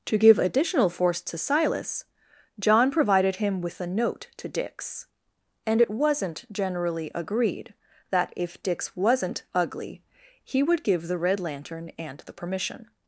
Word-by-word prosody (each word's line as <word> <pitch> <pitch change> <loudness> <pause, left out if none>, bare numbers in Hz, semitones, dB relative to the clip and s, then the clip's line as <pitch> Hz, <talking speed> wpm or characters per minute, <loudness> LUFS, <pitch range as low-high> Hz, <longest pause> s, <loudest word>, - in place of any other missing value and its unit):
To 215 - +1
give 220 0 +9
additional 265 - +3
force 175 0 0
to 170 - -6
Silas, 295 - 0 0.5
John 220 +6 +5
provided 190 - +3
him 200 -3 -1
with 175 0 -6
a 180 - -4
note 215 +7 -2
to - - -8
Dix, - - -6 0.6
and 225 +1 +3
it 235 - +6
wasn't 245 - -1
generally 175 -5 -3
agreed 210 +5 -2 0.4
that 180 -1 +1
if 175 -1 -6
Dix 180 0 -3
wasn't 230 +8 +1
ugly, - - -3 0.4
he 265 0 0
would 335 +2 +2
give 175 -5 +1
the 180 0 -1
red 185 +3 +1
lantern 165 0 -7
and 155 -4 -9
the - - -15
permission. 180 -8 -5
190 Hz, 150 wpm, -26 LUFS, 175-230 Hz, 0.6 s, give